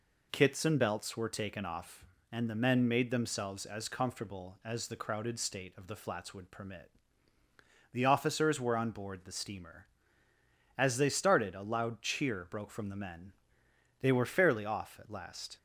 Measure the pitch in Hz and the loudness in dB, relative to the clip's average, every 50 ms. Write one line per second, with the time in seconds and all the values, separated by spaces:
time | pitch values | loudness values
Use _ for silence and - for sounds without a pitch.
0 | _ _ _ _ _ _ - - 143 135 139 - - 160 160 135 120 107 107 107 | _ _ _ _ _ _ 4 6 6 6 6 2 2 2 4 6 4 4 2 0
1 | - - - 117 113 110 - - 107 101 - 110 98 87 82 82 85 - - - | -4 -8 -6 -4 -4 -4 -2 -4 -4 -4 -4 -6 -6 -4 -6 -6 -8 -10 -18 -20
2 | - - _ _ _ _ 117 117 117 113 107 110 120 131 131 123 123 117 117 120 | -20 -20 _ _ _ _ -4 -2 -2 -2 0 2 4 4 6 6 6 4 4 2
3 | 127 117 127 120 117 - - - 101 98 98 98 - - 101 110 107 - - - | 2 2 0 -2 0 -2 -4 -4 -4 -4 -6 -8 -10 -10 -8 -8 -8 -8 -2 0
4 | 131 127 - - 117 95 98 95 90 92 95 - _ 113 117 117 - - 117 - | -2 -2 0 -6 -10 -8 -8 -10 -12 -12 -16 -14 _ -6 -6 -6 -6 -8 -8 -8
5 | - - 110 107 107 120 117 117 - - - 98 92 90 - - 92 87 107 - | -6 -6 -4 -4 -4 -6 -6 -4 -6 -6 -6 -8 -12 -12 -16 -18 -12 -12 -12 -8
6 | - 113 90 87 - - - 101 90 - - - 101 95 95 82 - _ _ _ | -8 -8 -8 -8 -10 -12 -14 -14 -16 -16 -14 -14 -12 -12 -12 -14 -16 _ _ _
7 | _ _ _ _ _ _ _ _ _ _ _ - _ _ _ _ _ _ - 120 | _ _ _ _ _ _ _ _ _ _ _ -20 _ _ _ _ _ _ -2 2
8 | 123 135 139 135 - 156 147 - 156 156 151 139 123 120 117 117 113 113 101 104 | 6 6 6 6 4 -2 2 4 2 2 2 2 0 2 2 2 0 0 -2 -6
9 | 98 98 95 92 - 95 - - - - 101 95 85 82 - 90 104 _ _ _ | -8 -8 -8 -10 -12 -12 -10 -8 -8 -8 -8 -10 -12 -16 -18 -20 -20 _ _ _
10 | _ _ _ _ _ _ _ _ _ _ _ _ _ _ _ - 131 135 117 120 | _ _ _ _ _ _ _ _ _ _ _ _ _ _ _ 2 4 4 4 4
11 | 147 139 - - - 190 196 147 110 95 87 95 98 104 117 117 117 117 123 - | 2 2 2 2 4 6 6 6 4 0 -4 -8 -4 -2 0 0 0 0 -2 -4
12 | - - - - 151 131 107 92 87 - - 107 104 - - - 107 101 98 101 | -4 -4 -2 0 0 0 -2 -4 -6 -8 -8 -8 -8 -8 -8 -8 -6 -6 -6 -6
13 | 101 92 85 82 90 98 - _ _ _ _ _ _ _ _ _ _ _ _ _ | -8 -8 -8 -12 -14 -18 -20 _ _ _ _ _ _ _ _ _ _ _ _ _
14 | - 135 131 123 123 - - - 185 165 123 107 104 104 110 95 - - - - | 2 4 4 4 2 2 4 6 6 6 6 2 -2 -2 -2 -4 -4 -8 -14 -20
15 | 101 - 104 95 85 90 - - - - - _ | -14 -10 -10 -10 -10 -10 -12 -12 -12 -14 -14 _